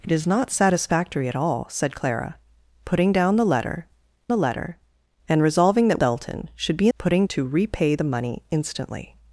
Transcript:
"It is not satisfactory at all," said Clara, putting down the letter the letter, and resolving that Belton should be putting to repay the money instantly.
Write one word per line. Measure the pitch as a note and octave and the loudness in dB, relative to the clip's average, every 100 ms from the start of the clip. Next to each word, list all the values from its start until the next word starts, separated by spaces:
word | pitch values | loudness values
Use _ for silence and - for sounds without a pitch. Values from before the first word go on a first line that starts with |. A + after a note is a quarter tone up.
"It | - | 0
is | D#3+ | 0
not | E3 G#3 C4+ | 2 0 -2
satisfactory | - G3 F3+ - E3 F3 D3 B2+ | 2 2 2 0 -2 0 -4 -4
at | |
all," | C3 E3 B2 - | -2 -2 -4 -6
said | - C#3+ | -4 -4
Clara, | - C3+ A#2 C#3+ - _ _ _ _ | -2 -4 -2 -6 -12 _ _ _ _
putting | - F3 F#3 | -4 0 2
down | F#3 F3+ | 2 2
the | G#3+ | 2
letter | A3 B2+ - - - _ _ _ - | 2 0 -2 -8 -12 _ _ _ -4
the | A#3 | 0
letter, | C#3 A#2 - E3 _ _ _ _ - | 0 -2 -8 -12 _ _ _ _ 0
and | D#3 | 4
resolving | D#3 D#3+ F3+ G#3+ A#3 | 4 4 4 4 2
that | F3+ | 4
Belton | B2+ A#2+ - - - | 2 0 -6 -10 -12
should | - - D#3 | -8 -4 2
be | G#3 - | 2 2
putting | F3+ F3 G3 | 0 2 2
to | - C3 | -2 -2
repay | D3+ A3 - D3+ | -2 -2 0 0
the | D3 | 0
money | D#3 B2 A#2+ - _ | -2 -2 -4 -8 _
instantly. | D#3+ D3 - C3 - - - - | -4 -4 -8 -10 -10 -14 -20 -20